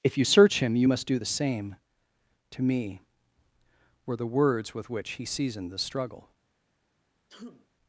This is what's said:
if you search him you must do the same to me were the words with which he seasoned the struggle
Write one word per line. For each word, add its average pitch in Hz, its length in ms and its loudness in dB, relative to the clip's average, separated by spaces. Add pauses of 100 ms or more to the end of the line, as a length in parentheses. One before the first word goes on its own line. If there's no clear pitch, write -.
if - 140 2
you 131 80 2
search 202 380 6
him 117 160 0
you 123 120 4
must 127 220 2
do 127 120 0
the 107 80 -6
same 107 500 -4 (760)
to - 120 -6
me 123 380 -2 (1040)
were 120 120 -4
the 117 100 -4
words 120 460 2
with 110 160 -10
which 110 220 -6
he 127 140 -10
seasoned 107 460 -6
the 95 80 -10
struggle - 500 -8 (1600)